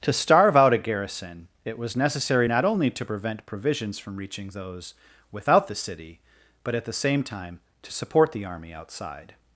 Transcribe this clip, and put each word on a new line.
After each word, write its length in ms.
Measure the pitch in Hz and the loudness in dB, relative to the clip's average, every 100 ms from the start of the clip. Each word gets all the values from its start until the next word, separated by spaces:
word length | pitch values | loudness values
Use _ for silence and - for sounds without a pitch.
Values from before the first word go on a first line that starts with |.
To 120 | - | 0
starve 440 | - - 165 208 143 | -2 6 6 8 8
out 160 | 135 | 8
a 60 | 117 | 6
garrison 680 | 107 104 98 - 87 85 85 _ | 2 -2 -4 -8 -12 -14 -18 _
it 140 | 110 113 | -10 -8
was 180 | 117 | -6
necessary 540 | 123 139 143 - 131 120 | 0 0 -2 0 2 4
not 160 | 120 | 4
only 260 | 185 214 135 | 2 2 0
to 140 | - | -2
prevent 440 | 117 104 110 107 - | -6 -6 -6 -8 -10
provisions 520 | 104 131 143 107 98 | -4 -2 -2 -4 -8
from 180 | - 98 | -10 -10
reaching 320 | 98 - 98 | -10 -12 -12
those 440 | 98 92 90 87 _ _ _ _ | -10 -10 -12 -14 _ _ _ _
without 360 | 107 - 175 196 | -6 4 4 4
the 60 | |
city, 460 | 101 - 82 80 85 _ _ _ _ | -10 -10 -12 -14 -20 _ _ _ _
but 120 | - | -4
at 100 | 117 | -4
the 80 | 113 | -4
same 300 | 107 143 139 | -4 0 0
time 380 | 131 101 90 87 _ _ | -2 -8 -10 -14 _ _
to 80 | - | -14
support 420 | - - 160 156 | -12 0 4 4
the 120 | 107 | 2
army 300 | 98 85 82 | -8 -10 -12
outside. 580 | 80 82 - 85 71 76 _ _ | -14 -14 -12 -12 -12 -18 _ _